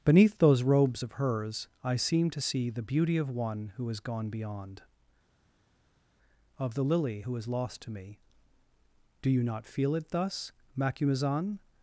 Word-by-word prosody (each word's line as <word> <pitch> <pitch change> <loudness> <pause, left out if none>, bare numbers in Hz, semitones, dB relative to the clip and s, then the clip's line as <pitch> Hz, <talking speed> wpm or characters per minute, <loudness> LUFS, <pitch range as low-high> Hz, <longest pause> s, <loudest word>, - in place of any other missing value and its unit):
Beneath 200 +8 +8
those 140 -6 +7
robes 135 -2 +4
of 125 - -7
hers 110 -5 -3 0.2
I 125 -1 0
seem 165 +6 +2
to 150 -1 -7
see 130 -2 -1
the 120 0 -6
beauty 165 +8 +1
of 150 -4 -1
one 110 -4 -5
who 125 -2 -5
has 110 -2 -5
'gone 110 -1 -6
Beyond,' 105 -3 -9 1.7
of 130 -4 -4
the 140 - -1
Lily 135 -9 0
who 125 +4 -6
is 115 0 -7
lost 125 -4 -4
to - - -12
me. 105 -1 -12 1.0
Do 135 - +1
you 130 -2 +4
not 115 -1 -3
feel 140 +3 -1
it 160 -1 -6
thus, 180 +2 -3 0.3
Macumazahn?" 140 +7 0
125 Hz, 160 wpm, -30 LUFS, 110-145 Hz, 1.7 s, Beneath